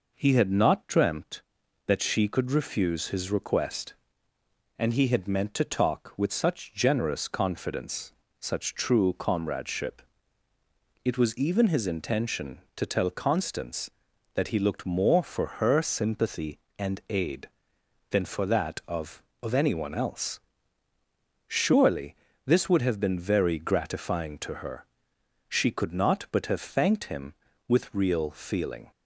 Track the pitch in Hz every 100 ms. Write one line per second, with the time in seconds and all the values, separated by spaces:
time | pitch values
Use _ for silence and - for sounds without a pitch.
0 | _ _ 139 131 98 98 117 202 - 165
1 | 107 78 - - _ _ _ _ - 98
2 | - - 107 - 127 147 - - 90 82
3 | - 95 92 101 - 92 73 - - -
4 | _ _ _ _ _ _ _ - 117 117
5 | 131 120 92 98 104 - - - 85 76
6 | - - 101 - 165 - - - 123 143
7 | 80 69 - - 95 85 - 65 57 -
8 | - _ _ _ - 92 - - - 120
9 | 92 - - 87 80 67 - - 62 -
10 | _ _ _ _ _ _ _ _ _ _
11 | 127 123 117 117 147 185 226 151 98 82
12 | - 110 113 - 71 65 _ - - -
13 | 92 - 135 170 - - 62 - - _
14 | _ _ _ - 90 107 98 - - 90
15 | 101 175 - - 80 - 113 147 156 -
16 | 110 110 113 - 78 71 _ - 98 98
17 | - 101 85 67 - _ _ _ _ _
18 | _ 101 90 - 98 110 78 - - 85
19 | 78 - _ _ 113 127 156 85 73 85
20 | 127 - - - _ _ _ _ _ _
21 | _ _ _ _ _ - - 269 254 82
22 | 71 _ _ _ - 175 - 175 123 104
23 | 98 92 90 104 90 80 80 92 78 -
24 | - 87 78 73 - 73 71 62 _ _
25 | _ _ _ _ _ - 127 - 90 90
26 | 104 196 - 104 - 98 - - 165 214
27 | - 71 71 - _ _ - 123 - 101
28 | 95 85 76 - - 98 76 58 55 _